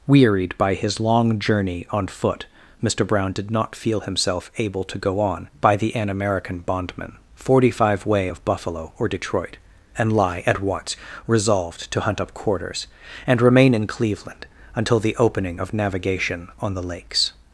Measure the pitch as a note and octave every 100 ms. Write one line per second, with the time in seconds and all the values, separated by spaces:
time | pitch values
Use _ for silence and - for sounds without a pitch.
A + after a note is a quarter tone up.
0 | - C#3 A#2+ G2 F#2 - G2 F#2+ G#2+ G2+
1 | A2 A#2 A#2 A2 - G#2 G2 F2 - G#2+
2 | F#2+ - G#2+ - - - - _ A#2 -
3 | G2 G#2 F#2+ F#2+ G2+ A2+ A2 - A2+ G#2+
4 | - F2+ - F2+ - - G#2+ F#2+ F#2 G2+
5 | G2+ F#2+ G#2 E2+ - - A2 G#2 A2 -
6 | G#2 G2 G2+ F#2+ - F2+ F2 F#2 F2+ -
7 | F2 - _ - - C3 B2 - G#2+ G2+
8 | G#2+ G2+ F#2 F2 - F#2+ - E2 D#2+ -
9 | G#2+ F#2+ - G2+ E2+ - - - _ -
10 | A2 A2 F#2 F2 A#2+ F#2+ G2 F2 - -
11 | - - - A2+ G#2 G2 E2+ - - -
12 | A2 G2 F#2 - - F2+ F#2 - - -
13 | - - - A#2+ B2 B2+ C3 A2+ G#2+ -
14 | A2+ G2 - - - - - - A2 A#2
15 | A2 - A2+ G#2 F#2 F2 F#2+ G#2+ G2+ F#2+
16 | F#2+ F#2 - F2 F2 - A2 F#2 F2+ F2
17 | - - - - _